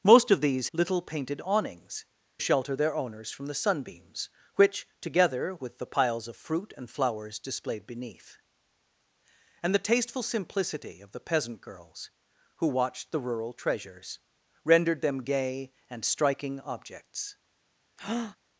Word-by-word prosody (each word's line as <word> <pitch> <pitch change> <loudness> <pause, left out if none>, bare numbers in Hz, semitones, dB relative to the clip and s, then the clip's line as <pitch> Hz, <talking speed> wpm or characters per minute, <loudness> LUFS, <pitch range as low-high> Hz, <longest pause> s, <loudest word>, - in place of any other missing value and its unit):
Most 230 +3 +11
of 200 - +7
these 130 -4 +2
little 175 +2 +2
painted 145 -4 -5
awnings, 100 - -1 0.3
shelter 135 0 +2
their 155 +2 +2
owners 110 -3 -4
from 140 - -9
the 145 - -5
sunbeams, 155 - -2 0.3
which, 200 0 +6
together 175 -1 +3
with 130 -8 -9
the - - -5
piles 115 -3 +1
of 115 - -10
fruit 165 +6 -4
and 125 -3 -11
flowers, 110 -5 -2
displayed 115 -4 -5
beneath, 120 -4 -11 1.2
and 175 +3 +1
the 200 -1 +3
tasteful 240 +3 +2
simplicity 195 - -3
of 100 0 -19
the 125 - -10
peasant 120 - -1
girls, 85 -4 -13 0.5
who 165 - +2
watched 125 -2 -1
the 155 - 0
rural 120 -2 -4
treasures, - - -4 0.5
rendered 165 -1 +6
them 135 -4 0
gay 135 -1 -1 0.2
and 120 -3 -9
striking 140 -1 +2
objects. 410 - -8
140 Hz, 135 wpm, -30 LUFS, 125-175 Hz, 1.2 s, Most